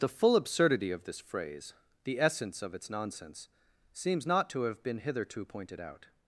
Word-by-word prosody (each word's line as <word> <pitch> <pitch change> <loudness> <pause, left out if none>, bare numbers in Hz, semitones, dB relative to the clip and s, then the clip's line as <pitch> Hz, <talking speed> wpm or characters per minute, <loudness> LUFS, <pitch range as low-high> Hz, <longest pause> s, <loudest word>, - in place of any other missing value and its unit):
'The 135 - +3
full 225 - +6
absurdity 155 - +4
of 90 -1 -5
this - - -8
phrase, 75 -2 -8 0.3
the 130 -1 -3
essence 155 - +2
of 95 -3 -7
its 95 - -10
nonsense, 105 -7 -7 0.5
seems 180 -4 -1
not 180 +3 +4
to 130 -4 -2
have 115 -2 -2
been 120 -1 -3
hitherto 120 -4 -4
pointed 95 -3 -11
out.' 85 - -13
115 Hz, 180 wpm, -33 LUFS, 95-155 Hz, 0.5 s, full